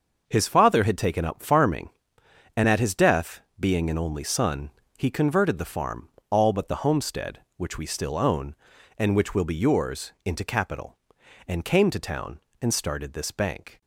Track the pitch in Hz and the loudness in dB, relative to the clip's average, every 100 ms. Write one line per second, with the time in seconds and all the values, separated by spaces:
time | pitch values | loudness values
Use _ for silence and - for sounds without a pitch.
0 | _ _ _ 113 - 165 226 147 101 98 | _ _ _ 0 4 6 6 6 2 2
1 | 95 82 80 - - 151 131 64 50 _ | 0 0 -4 -6 2 4 4 0 -8 _
2 | _ _ _ _ _ - 110 107 113 - | _ _ _ _ _ 0 2 4 0 4
3 | 180 85 - - _ - 95 87 82 80 | 4 4 0 -16 _ -2 0 2 2 0
4 | 82 76 69 - 107 71 73 _ _ _ | -2 -4 -4 -2 -2 -2 -10 _ _ _
5 | 131 - 151 175 190 85 82 - 65 57 | -4 0 2 2 0 -2 -6 -6 -6 -8
6 | - _ _ 104 107 98 - - 139 151 | -14 _ _ 2 2 2 -4 -2 0 0
7 | - - 50 - _ _ 87 - 78 - | -2 -6 -8 -12 _ _ -8 -8 -8 -6
8 | 76 76 131 78 69 - _ _ - - | -4 0 0 0 -4 -14 _ _ -20 -2
9 | 104 101 98 104 85 80 123 117 64 67 | 0 2 0 -2 -2 0 2 2 0 -8
10 | - _ - 80 98 117 95 80 - _ | -12 _ -6 -6 -4 -4 -4 -8 -12 _
11 | _ _ - - - 85 - 180 202 - | _ _ -20 -18 -6 -6 2 4 4 0
12 | - 69 52 - _ _ 120 - 85 73 | -6 -8 -8 -14 _ _ -2 -2 -2 -6
13 | 71 76 - - 98 64 - _ | -6 -8 -8 -4 -4 -4 -16 _